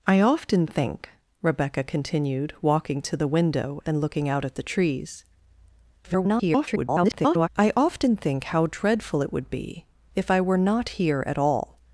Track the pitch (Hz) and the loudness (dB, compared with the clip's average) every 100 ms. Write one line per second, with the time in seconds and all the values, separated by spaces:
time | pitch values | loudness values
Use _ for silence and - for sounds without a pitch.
0 | - 190 214 320 - 185 160 - 135 - | 4 6 6 2 2 2 2 0 -4 -6
1 | - _ _ _ 165 151 139 139 131 156 | -16 _ _ _ -2 0 -2 -4 -4 -6
2 | - 156 143 131 151 - 151 151 - 139 | -2 -2 -2 -2 -6 -2 2 2 0 -6
3 | - 143 147 160 170 143 127 143 - 151 | -4 -2 2 2 2 0 -4 -8 -4 -2
4 | 147 151 147 139 135 - - - 175 131 | -2 -2 -2 -2 -4 -8 -6 0 0 -2
5 | - - _ _ _ _ - _ _ _ | -8 -16 _ _ _ _ -20 _ _ _
6 | - 185 190 220 180 262 311 - - 151 | -2 0 2 2 2 2 0 -4 0 2
7 | 180 - 202 339 165 - 214 - 311 - | 2 2 2 2 0 2 2 2 0 2
8 | 262 214 156 135 - 165 165 - 202 226 | 0 0 0 -4 -2 0 0 0 0 0
9 | - 151 139 156 131 123 - 170 _ _ | -2 -4 -2 -4 -6 -10 -10 -14 _ _
10 | _ - - 185 185 185 190 226 240 - | _ -6 0 2 2 2 2 0 -4 -2
11 | 165 139 - 143 143 127 - _ _ | 0 0 -2 0 0 0 -4 _ _